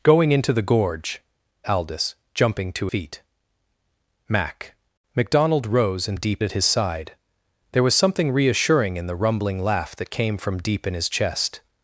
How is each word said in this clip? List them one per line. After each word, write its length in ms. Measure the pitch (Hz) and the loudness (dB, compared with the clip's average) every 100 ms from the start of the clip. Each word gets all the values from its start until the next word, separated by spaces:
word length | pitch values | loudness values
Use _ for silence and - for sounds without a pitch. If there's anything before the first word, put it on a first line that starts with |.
"Going 280 | - 160 156 | 6 6 6
into 200 | 139 131 | 2 2
the 120 | 117 | -2
gorge!" 580 | 98 117 95 80 - - _ _ _ _ - | 2 2 2 -4 -10 -12 _ _ _ _ -2
Aldous, 480 | 98 82 78 - - _ | -2 -2 -6 -6 -8 _
jumping 380 | - 117 104 92 | 0 0 0 -6
to 140 | - 95 | -4 -4
feet. 360 | 104 78 - _ _ _ _ _ _ _ _ _ _ _ | -4 -6 -16 _ _ _ _ _ _ _ _ _ _ _
"Mac" 460 | 107 78 - - _ _ _ _ - | -2 -2 -10 -20 _ _ _ _ -4
MacDonald 500 | 120 147 160 156 113 | 2 2 4 0 0
rose 420 | 120 104 95 90 | 2 2 -2 -4
and 120 | |
deep 280 | 95 107 98 | -2 -2 0
at 80 | 104 | -2
his 140 | 101 - | 0 0
side. 480 | 120 98 80 80 - _ _ _ _ _ | 0 -2 -4 -10 -18 _ _ _ _ _
There 120 | 139 | 0
was 120 | 127 - | 2 2
something 360 | 190 190 156 | 2 2 0
reassuring 680 | 131 135 113 - 156 101 90 | 2 2 2 2 2 2 -4
in 100 | 87 | -6
the 80 | 87 | -2
rumbling 480 | 110 110 101 95 | 0 0 -2 -2
laugh 320 | 95 98 80 - | 0 -2 -4 -10
that 140 | 92 | -8
came 280 | - 113 101 | -2 -2 -2
from 200 | - 92 | -4 -4
deep 280 | 110 104 98 | -2 -2 -4
in 80 | |
his 140 | 90 - | -4 -4
chest. 540 | - 98 - - - _ _ | -2 -2 -2 -8 -8 _ _